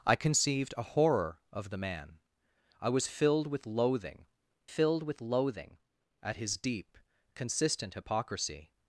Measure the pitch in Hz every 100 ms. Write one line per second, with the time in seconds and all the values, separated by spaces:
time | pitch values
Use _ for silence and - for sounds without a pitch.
0 | - 117 156 151 143 139 135 - 117 -
1 | 160 120 80 - _ - 98 98 95 85
2 | 76 80 _ _ _ _ _ _ 113 127
3 | - - 151 151 147 143 113 110 123 131
4 | 85 - - _ _ _ - - 156 160
5 | 151 143 113 123 135 101 - - _ _
6 | _ _ 101 110 113 - 131 110 - -
7 | _ _ _ - 123 - 156 - 101 98
8 | - 110 - 98 - 76 78 _